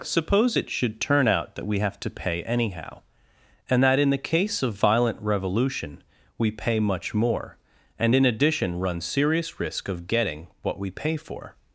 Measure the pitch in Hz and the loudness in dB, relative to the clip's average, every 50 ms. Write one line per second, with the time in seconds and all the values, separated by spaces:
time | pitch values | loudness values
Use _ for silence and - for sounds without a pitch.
0 | - - - 170 160 - 202 202 240 247 - 143 - - - - 127 113 107 - | -8 0 0 0 2 4 2 4 4 4 2 0 -2 -2 -2 -2 -2 -2 -2 -4
1 | - - 143 143 131 117 98 85 76 - _ - - 104 104 98 104 101 - - | 0 2 2 4 6 4 4 2 0 -4 _ -8 -4 -2 0 0 0 -2 -2 -4
2 | - 110 - - - 90 85 87 - - 120 120 117 107 90 85 - - - - | -8 -8 -8 -4 -4 -2 -2 -2 -2 -2 -2 0 0 -2 -4 -8 -10 -12 -14 -16
3 | _ _ _ _ _ _ _ _ _ _ _ _ _ - 131 123 131 131 131 139 | _ _ _ _ _ _ _ _ _ _ _ _ _ 0 2 4 4 4 4 4
4 | 147 139 139 135 - - - 165 196 208 - - 139 120 104 - - 104 110 120 | 4 2 2 0 -2 0 0 0 0 0 -2 -2 -2 -2 0 2 4 4 4 4
5 | 120 117 - - 110 107 104 98 92 92 92 110 127 135 - - - 76 73 - | 2 0 0 -2 -2 0 0 0 0 0 2 2 0 0 -2 -4 -8 -10 -10 -14
6 | _ _ _ _ _ _ _ - 117 107 110 - - 120 113 110 107 101 95 90 | _ _ _ _ _ _ _ 0 0 0 0 -2 -2 0 0 2 2 0 0 -2
7 | - - - 107 113 123 107 80 - - - _ _ _ _ _ _ _ _ - | -4 -4 -2 0 0 0 0 -2 -6 -10 -14 _ _ _ _ _ _ _ _ -2
8 | 110 117 127 135 135 127 113 107 139 160 151 - 113 92 87 87 92 92 87 87 | 2 2 4 4 4 2 2 2 2 0 2 0 -2 -2 -2 -2 -2 -2 -2 -4
9 | - - - 139 143 151 160 165 165 - - - 87 78 - - - - 92 85 | -6 -2 0 0 0 2 0 -2 -4 -6 -6 -6 -6 -4 -4 -6 -6 -6 -6 -6
10 | 87 87 113 117 113 87 73 78 82 - _ _ - 98 - - 101 95 92 - | -4 -2 0 0 0 -2 -4 -8 -12 -16 _ _ -4 -4 -4 -2 -6 -8 -6 -4
11 | - 156 160 151 - - 82 - - - - _ _ _ | -4 -4 -4 -4 -6 -10 -12 -10 -10 -14 -18 _ _ _